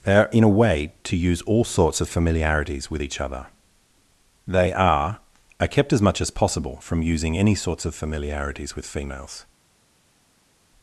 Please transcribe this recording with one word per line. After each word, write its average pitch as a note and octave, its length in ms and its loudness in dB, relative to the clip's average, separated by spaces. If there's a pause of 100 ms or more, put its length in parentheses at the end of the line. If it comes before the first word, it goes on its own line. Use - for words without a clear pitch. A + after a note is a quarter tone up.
They G2 120 2
are G2+ 160 6
in A2+ 120 6
a A2 60 8
way F#2+ 440 2 (100)
to - 120 -4
use F2 280 2
all G#2+ 200 2
sorts E2 380 2
of E2+ 80 -2
familiarities D#2 800 -2
with D2+ 140 -6
each C#2 180 -8
other: C2+ 280 -8 (1000)
they F#2 260 2
are F2 460 2 (420)
are F2+ 60 2
kept - 260 0
as A#2+ 80 2
much G2 200 2
as F2+ 100 -2
possible D2 500 -4
from E2 220 -4
using E2 340 -2
any G2+ 180 4
sorts - 300 -6
of E2 100 -6
familiarities D2 840 -8
with C#2+ 100 -14
females. C#2 580 -12 (1400)